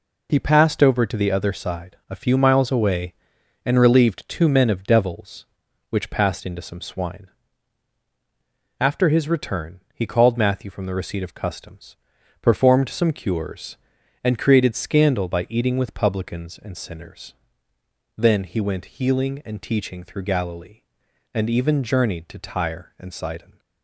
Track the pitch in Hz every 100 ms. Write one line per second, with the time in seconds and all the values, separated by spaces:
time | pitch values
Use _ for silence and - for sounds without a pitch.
0 | _ _ _ 143 - 151 160 - 135 120
1 | 117 107 101 95 101 95 95 85 87 _
2 | _ 95 123 131 135 135 127 127 104 87
3 | 87 _ _ _ _ _ 117 123 123 127
4 | 120 - - - 160 135 120 95 95 117
5 | 98 87 - - _ _ _ _ _ 107
6 | - - 101 90 92 87 - 90 - -
7 | 87 90 92 _ _ _ _ _ _ _
8 | _ _ _ _ _ _ _ _ 131 -
9 | 170 160 147 165 - 92 78 92 _ _
10 | 113 117 123 120 104 98 101 - 95 92
11 | 90 98 90 - 90 - - 98 - _
12 | _ _ _ _ - 110 131 127 135 -
13 | 170 151 101 85 80 80 - - _ _
14 | _ _ 123 123 - 135 123 - - 151
15 | 151 117 90 90 - 117 123 127 127 -
16 | 104 95 92 85 85 - 107 95 - 82
17 | 76 - - _ _ _ _ _ _ _
18 | _ - 113 104 90 117 101 95 - -
19 | 127 131 135 139 - 107 - 110 - 90
20 | 85 101 92 92 90 85 85 - _ _
21 | _ _ _ 113 110 117 131 151 120 131
22 | 120 87 82 98 - 95 85 80 - _
23 | 92 - 82 82 - _ _ _